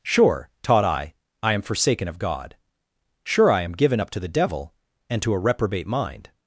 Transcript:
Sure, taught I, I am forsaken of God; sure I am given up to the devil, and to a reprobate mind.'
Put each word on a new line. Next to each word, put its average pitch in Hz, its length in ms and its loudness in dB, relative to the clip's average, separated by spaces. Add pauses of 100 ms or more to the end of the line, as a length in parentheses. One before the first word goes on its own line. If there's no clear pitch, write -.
Sure, 90 460 2 (120)
taught 110 220 4
I, 76 300 -2 (300)
I 110 100 0
am 104 80 -2
forsaken 107 460 -2
of 87 120 -12
God; 71 380 -8 (680)
sure 214 280 4
I 92 100 2
am 87 120 -6
given 131 260 2
up 98 140 -2
to - 80 -6
the 87 80 -6
devil, 82 460 -4 (360)
and 117 120 -2
to 113 120 0
a 95 60 0
reprobate 98 480 -2
mind.' 117 420 -8 (160)